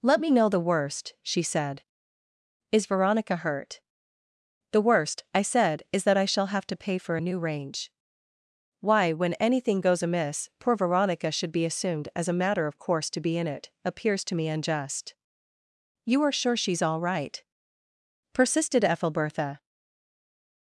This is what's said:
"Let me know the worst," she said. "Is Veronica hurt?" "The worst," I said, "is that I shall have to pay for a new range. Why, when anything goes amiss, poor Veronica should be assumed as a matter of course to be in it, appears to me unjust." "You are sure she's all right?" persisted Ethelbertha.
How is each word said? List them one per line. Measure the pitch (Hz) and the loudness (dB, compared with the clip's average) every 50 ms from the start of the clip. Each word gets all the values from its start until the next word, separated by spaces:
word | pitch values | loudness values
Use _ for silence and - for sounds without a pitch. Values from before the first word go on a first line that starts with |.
| - | 4
"Let | 240 294 330 | 4 4 4
me | 311 330 | 4 4
know | 269 240 220 208 | 4 6 6 4
the | 202 180 170 | 2 2 2
worst," | 170 175 160 143 143 - - - - - _ | 2 0 0 0 -4 -6 -10 -12 -14 -20 _
she | _ - - 185 | _ -4 -2 -2
said. | 165 - - 165 147 143 139 143 _ _ _ _ _ _ _ _ _ _ _ _ _ _ _ _ _ _ | -2 0 -2 -2 -4 -4 -8 -10 _ _ _ _ _ _ _ _ _ _ _ _ _ _ _ _ _ _
"Is | - 220 208 | 0 0 2
Veronica | - 196 185 190 196 214 220 214 - 180 | 2 0 2 2 2 2 0 0 -2 -4
hurt?" | 165 165 165 143 135 - _ - - _ _ _ _ _ _ _ _ _ _ _ _ _ _ _ _ _ _ | -2 -2 -4 -4 -4 -8 _ -18 -20 _ _ _ _ _ _ _ _ _ _ _ _ _ _ _ _ _ _
"The | - 214 | 0 2
worst," | 208 233 233 180 151 - - - _ _ - | 4 4 4 4 2 0 -6 -10 _ _ -2
I | 190 | -2
said, | 202 - - 247 214 170 151 151 - _ | 0 2 2 2 2 2 0 -2 -6 _
"is | - 196 - | -4 0 2
that | 208 196 | 4 4
I | 196 196 | 4 2
shall | 196 - 208 196 | 0 0 0 0
have | 190 202 196 - - | 0 -2 -4 -4 -6
to | 190 - | -10 -8
pay | - - 185 | -4 -4 -4
for | 185 - - 170 | -4 -2 -4 -4
a | 160 | -2
new | 165 180 185 180 | -2 -2 -2 -2
range. | 165 160 151 147 139 139 - - - - _ _ _ _ _ _ _ _ _ _ _ _ _ _ _ _ _ _ | -2 -4 -4 -6 -8 -8 -10 -10 -12 -12 _ _ _ _ _ _ _ _ _ _ _ _ _ _ _ _ _ _
Why, | - 202 214 214 185 165 | 0 2 4 4 4 2
when | 160 156 180 175 170 | 2 0 0 -2 0
anything | - 220 233 254 262 - 240 202 190 | 0 2 2 2 2 2 0 0 2
goes | 175 185 180 170 175 | 4 2 2 2 0
amiss, | 170 175 175 156 143 151 - - - _ _ | -2 0 0 -2 -2 -4 -8 -10 -12 _ _
poor | - 247 240 | 0 0 2
Veronica | 208 196 170 180 180 202 190 170 - - 160 | 2 2 2 2 2 2 2 0 -2 -2 -4
should | 156 - - 165 | -2 -2 -4 -2
be | 160 170 165 | -2 -2 -2
assumed | 165 - - - 185 170 151 147 - _ | -2 -2 -4 -4 -2 -2 -4 -6 -6 _
as | - 165 175 | -4 -2 0
a | 175 175 | 0 0
matter | 180 196 208 196 156 151 | 0 0 0 0 -2 -4
of | - _ | -4 _
course | - - 175 160 151 - | -2 -2 -2 0 -2 -4
to | - 165 | -8 -4
be | 151 165 165 170 | -2 -2 -2 0
in | 170 156 | -2 -4
it, | 139 - - - _ _ _ | -6 -8 -12 -18 _ _ _
appears | 180 - - - 220 202 190 - | -8 -8 -2 -2 -2 -2 0 -4
to | - 190 | -4 -4
me | 170 160 156 | -2 -2 -2
unjust." | 156 160 147 - 156 147 135 139 - - - - - _ _ _ _ _ _ _ _ _ _ _ _ _ _ _ _ _ _ | -2 -4 -2 -2 -4 -4 -4 -6 -10 -10 -10 -14 -20 _ _ _ _ _ _ _ _ _ _ _ _ _ _ _ _ _ _
"You | 226 240 277 302 | 0 2 2 2
are | 285 269 | 0 0
sure | - - 247 240 | 0 0 0 0
she's | 226 - - 175 165 | 0 -2 -2 -2 0
all | 180 160 160 160 | 0 -2 -2 -2
right?" | 170 175 185 165 139 - - - _ _ _ _ _ _ _ _ _ _ _ _ _ _ _ _ _ _ _ | -2 -2 -2 -4 -4 -6 -10 -16 _ _ _ _ _ _ _ _ _ _ _ _ _ _ _ _ _ _ _
persisted | - 254 - - 311 320 - - 247 208 | 2 2 2 2 -2 0 2 2 2 4
Ethelbertha. | 170 170 - - 165 151 156 151 151 - - 151 139 139 - _ _ _ _ _ _ _ _ _ _ _ _ _ _ _ _ _ _ _ _ _ _ | 2 2 0 -2 -2 0 -2 -4 -2 -2 -4 -4 -4 -6 -12 _ _ _ _ _ _ _ _ _ _ _ _ _ _ _ _ _ _ _ _ _ _